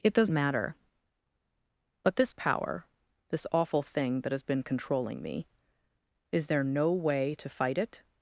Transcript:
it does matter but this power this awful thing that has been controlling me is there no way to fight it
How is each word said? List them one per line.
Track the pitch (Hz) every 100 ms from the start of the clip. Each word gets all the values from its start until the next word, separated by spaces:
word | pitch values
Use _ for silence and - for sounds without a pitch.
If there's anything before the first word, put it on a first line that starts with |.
it | 214
does | 226 214
matter | 156 143 131 82 - _ _ _ _ _ _ _ _ _ _ _ _
but | 190 -
this | 262
power | - - - - - - _ _ _ _
this | 160 -
awful | 165 165 147
thing | 143 - 131 127
that | 131
has | 139
been | - 135
controlling | - 127 - 135 113 120
me | 80 - - _ _ _ _ _ _ _ _
is | 170 151
there | 151
no | 135 143 156
way | 185 160 139 135
to | 151 139
fight | - 131 135
it | 226 - _ _